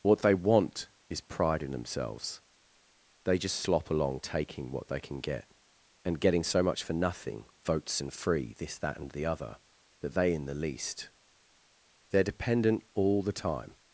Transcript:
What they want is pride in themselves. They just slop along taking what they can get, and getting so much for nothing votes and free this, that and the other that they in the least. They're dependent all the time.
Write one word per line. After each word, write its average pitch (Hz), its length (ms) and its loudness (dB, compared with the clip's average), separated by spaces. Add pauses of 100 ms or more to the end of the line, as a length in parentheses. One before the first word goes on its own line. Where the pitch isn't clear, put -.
What 104 200 6
they 104 100 8
want 98 560 4 (200)
is 82 120 -6
pride 80 400 0
in 69 80 -6
themselves. 60 720 -6 (800)
They 92 140 2
just 92 220 -2
slop - 320 2
along 71 300 0
taking 73 500 -6
what 64 160 -6
they 69 120 -4
can 71 200 -8
get, 69 260 -6 (580)
and 85 160 -2
getting 87 240 4
so 90 200 2
much 90 200 0
for - 100 -4
nothing 82 520 -4 (180)
votes - 380 -2
and 69 140 -8
free 69 440 -2
this, - 200 -10
that 78 200 -6
and 69 140 -10
the 76 140 -6
other 69 320 -4 (420)
that - 140 -6
they 90 200 4
in 76 120 -2
the 69 80 -6
least. - 560 -6 (1000)
They're 98 120 4
dependent 110 600 2 (100)
all 101 280 4
the 98 120 -2
time. 64 400 -4 (200)